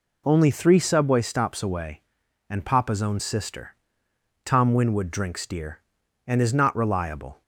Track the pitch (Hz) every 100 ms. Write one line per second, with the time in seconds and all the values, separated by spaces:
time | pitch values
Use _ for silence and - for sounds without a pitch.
0 | _ _ 139 156 156 - 170 185 - 160
1 | 139 127 113 131 110 - 104 87 80 76
2 | _ _ _ _ _ 101 - 127 120 101
3 | 107 101 - 110 - - - _ _ _
4 | _ _ _ _ - 131 123 120 120 104
5 | 90 101 95 85 - 87 78 - _ _
6 | _ _ - 123 120 139 139 110 110 95
7 | 85 73 65 -